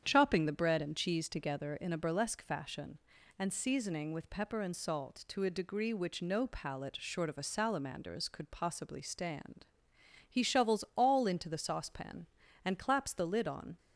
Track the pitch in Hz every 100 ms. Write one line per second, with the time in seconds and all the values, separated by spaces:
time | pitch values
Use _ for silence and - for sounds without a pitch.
0 | - 277 285 185 156 147 170 160 151 156
1 | - 165 160 160 151 143 147 151 180 165
2 | 165 175 226 - - 147 - - 143 -
3 | _ - - - 190 - 254 269 208 156
4 | 151 160 - - 208 220 190 175 - 151
5 | 131 - - 202 190 175 175 202 226 214
6 | 175 - 175 202 254 - 143 135 135 -
7 | - - 165 151 143 - 220 185 135 131
8 | 87 87 - - 151 - 170 - 156 147
9 | - - 175 147 - - - _ _ _
10 | - - - 254 233 262 226 214 - -
11 | 247 269 226 180 165 156 - 160 - -
12 | - 165 170 _ - - 185 190 - 269
13 | 269 - 170 214 165 139 - 165 _